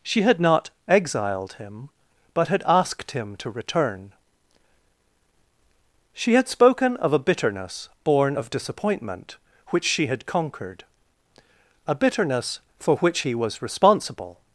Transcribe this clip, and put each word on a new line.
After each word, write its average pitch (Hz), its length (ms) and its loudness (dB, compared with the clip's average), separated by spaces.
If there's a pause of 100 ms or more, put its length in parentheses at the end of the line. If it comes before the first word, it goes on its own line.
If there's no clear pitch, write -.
She - 180 -2
had 202 180 2
not 165 300 2 (180)
exiled 104 640 0
him 107 360 -16 (440)
but 165 140 0
had 190 180 0
asked - 460 2
him 104 260 -8
to - 120 -10
return. 107 640 -4 (2000)
She - 200 0
had 254 140 4
spoken 247 500 4
of 143 160 0
a 151 60 4
bitterness 101 680 -2 (140)
born 139 320 2
of 131 180 -6
disappointment, 117 840 -6 (320)
which 175 160 -2
she - 220 0
had 127 200 -4
conquered: 117 580 -6 (1000)
a 151 80 -2
bitterness 143 680 0 (180)
for 151 180 2
which 175 240 0
he 127 160 -4
was 113 280 -4
responsible. 117 760 0 (160)